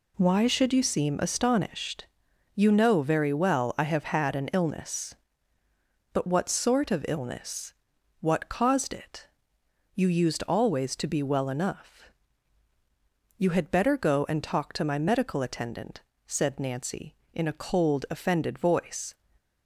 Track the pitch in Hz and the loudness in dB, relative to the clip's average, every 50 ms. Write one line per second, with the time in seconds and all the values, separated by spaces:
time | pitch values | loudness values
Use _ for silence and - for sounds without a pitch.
0 | _ _ _ - 180 180 185 202 220 247 - - 262 247 262 262 254 - - 156 | _ _ _ 2 2 4 4 4 2 2 4 2 2 4 4 2 0 0 0 0
1 | 147 147 143 - - 175 - - - 247 247 202 - - - - - - - - | 0 0 0 -2 -2 -2 -2 0 2 2 2 2 0 -2 -8 -12 -10 -10 -10 -14
2 | - _ _ _ _ _ _ _ _ _ _ 202 202 214 208 208 220 240 220 165 | -16 _ _ _ _ _ _ _ _ _ _ 4 4 6 6 6 6 6 4 4
3 | 135 139 160 156 151 143 143 147 180 196 165 127 123 120 - - 151 147 165 151 | 2 2 2 2 2 0 0 2 2 2 2 2 0 0 0 -2 0 0 0 -2
4 | - - - 156 151 139 135 139 139 - - 185 175 156 - - - - - - | -2 0 0 0 0 0 -2 -2 -4 -2 0 0 0 0 -2 -6 -10 -10 -10 -10
5 | - - - _ _ _ _ _ _ _ _ _ _ _ _ _ _ _ _ _ | -10 -12 -16 _ _ _ _ _ _ _ _ _ _ _ _ _ _ _ _ _
6 | _ _ _ 185 - 180 175 180 - - - - - 240 247 277 294 - 214 147 | _ _ _ -4 -2 0 0 0 0 0 -4 -2 2 2 2 2 2 0 -2 -2
7 | - - 147 160 127 120 - - - - - - - - _ _ _ _ _ _ | -2 -4 -4 -4 -4 -8 -8 -10 -12 -12 -12 -12 -14 -16 _ _ _ _ _ _
8 | _ _ _ _ - 160 160 - - _ - - 233 247 269 262 - - - - | _ _ _ _ 0 0 0 0 -2 _ -2 0 2 2 2 2 0 -4 -8 -12
9 | - _ - - - _ _ _ _ _ _ _ _ _ _ _ _ _ _ - | -12 _ -20 -20 -20 _ _ _ _ _ _ _ _ _ _ _ _ _ _ 0
10 | 185 185 175 170 175 160 151 - - - 160 202 240 233 160 131 135 127 - - | 0 2 2 2 2 0 0 -2 -2 0 0 2 2 2 2 0 -2 -4 -4 -6
11 | - 147 175 147 143 131 143 135 135 135 135 143 180 196 - - - - _ - | -4 -2 -2 -2 0 0 0 0 0 0 -2 -2 -2 -2 -2 -6 -14 -20 _ -20
12 | - - _ _ _ _ _ _ _ _ _ _ _ _ _ _ _ _ _ _ | -20 -20 _ _ _ _ _ _ _ _ _ _ _ _ _ _ _ _ _ _
13 | _ _ _ _ _ _ _ _ 185 190 165 185 160 - - 175 202 269 285 277 | _ _ _ _ _ _ _ _ 0 2 2 0 0 2 0 2 2 2 0 2
14 | - 165 139 143 147 - 156 151 - - - 156 147 _ - - 170 151 143 147 | 2 2 2 2 0 0 -2 -4 -2 -2 -2 -4 -4 _ -6 -4 -2 -2 -2 0
15 | 151 180 233 269 240 - - 143 131 120 - - 117 120 - - - - - - | 0 2 2 0 0 -2 -4 -4 -4 -4 -6 -8 -8 -8 -8 -10 -12 -14 -16 -20
16 | _ _ _ _ _ - - - 160 143 135 - 139 131 123 123 - - - - | _ _ _ _ _ -8 -2 0 0 0 0 -4 -6 -6 -6 -6 -8 -10 -10 -10
17 | - 156 _ _ _ _ _ - 165 156 147 _ - - - 185 170 156 143 135 | -12 -16 _ _ _ _ _ -2 -2 -2 -4 _ -6 0 2 4 4 4 2 2
18 | - - 160 - - 190 180 165 143 127 127 - - 175 170 131 - - - - | -2 -6 -8 -4 -2 0 0 0 0 -2 -4 0 2 2 2 2 0 -6 -12 -12
19 | - - - _ _ _ _ _ _ _ _ _ _ | -12 -12 -14 _ _ _ _ _ _ _ _ _ _